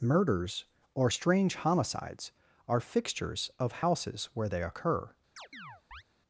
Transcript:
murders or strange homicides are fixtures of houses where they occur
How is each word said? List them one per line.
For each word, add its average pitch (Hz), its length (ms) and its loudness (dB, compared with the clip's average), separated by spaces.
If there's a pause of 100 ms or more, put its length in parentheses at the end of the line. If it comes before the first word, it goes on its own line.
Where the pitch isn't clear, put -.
murders 120 600 2 (300)
or 127 160 4
strange 185 480 2
homicides - 720 0 (380)
are 120 100 4
fixtures - 800 -4
of - 240 -2
houses - 540 0
where 110 140 -2
they 92 140 -2
occur - 540 -2 (1120)